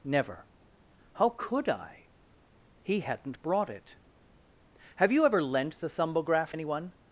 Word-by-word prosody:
"Never. 140 -1 -1 0.7
How 235 0 +3
could 265 +5 -2
I? - - -4 0.7
He 200 +1 0
hadn't 135 -5 -7
brought 195 +5 +1
it." - - -14 1.0
"Have 190 +6 +5
you 305 +2 +6
ever 200 - +4
lent 135 +2 -1
the 165 - -5
'Thumbograph' 160 -1 +1
anyone?" 160 +2 -5
165 Hz, 125 wpm, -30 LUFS, 150-200 Hz, 1.0 s, you